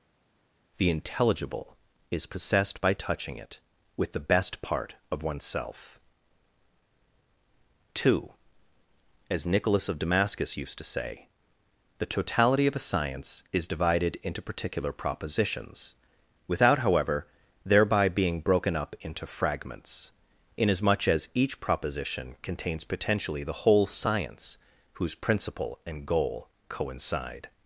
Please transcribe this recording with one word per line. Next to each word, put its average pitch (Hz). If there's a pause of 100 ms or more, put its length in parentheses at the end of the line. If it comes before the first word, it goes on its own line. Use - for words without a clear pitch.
(760)
THE 90
INTELLIGIBLE - (340)
IS 85
POSSESSED -
BY 98
TOUCHING 76
IT - (360)
WITH -
THE 87
BEST 90
PART 64 (160)
OF 76
ONESELF. 71 (1900)
Two. - (1000)
(As 82
Nicholas 98
of 80
Damascus 90
used -
to -
say) 60 (720)
the -
totality 127
of 139
a -
science 69
is 87
divided 85
into -
particular -
propositions, - (540)
without, 123
however, 78 (360)
thereby 101
being 87
broken 92
up 73
into 78
fragments, - (460)
inasmuch 101
as 82
each 135
proposition 69
contains 87
potentially 90
the -
whole 104
science, 95 (360)
whose 85
principle -
and 76
goal 69 (220)
coincide. 64 (160)